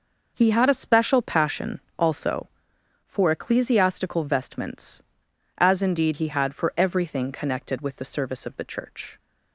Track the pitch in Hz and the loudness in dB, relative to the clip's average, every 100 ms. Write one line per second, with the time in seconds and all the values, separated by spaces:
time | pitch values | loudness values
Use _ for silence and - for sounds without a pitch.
0 | _ _ _ _ 226 214 262 262 - 226 | _ _ _ _ 4 6 4 2 4 4
1 | 226 254 - 165 151 - - - _ - | 6 0 2 2 2 0 -6 -8 _ 0
2 | 165 151 - - - _ _ _ _ _ | 0 2 -2 -4 -8 _ _ _ _ _
3 | _ - 180 156 - 240 247 226 185 - | _ 0 2 0 0 0 2 4 2 0
4 | 180 170 147 139 - - 98 - - - | -4 -4 -2 -2 -4 -8 -8 -10 -14 -16
5 | _ _ _ _ _ - 185 190 190 165 | _ _ _ _ _ 0 2 2 0 0
6 | 160 147 156 143 135 - 165 - 185 185 | 0 0 -4 -2 -4 -2 -4 0 0 0
7 | 175 135 131 135 147 131 - 131 143 - | -2 -4 -6 -4 -4 -4 -4 -4 -4 -8
8 | - - 131 131 - - - - - - | -8 -4 -4 -6 -8 -10 -8 -8 -10 -16
9 | - - _ _ _ | -16 -18 _ _ _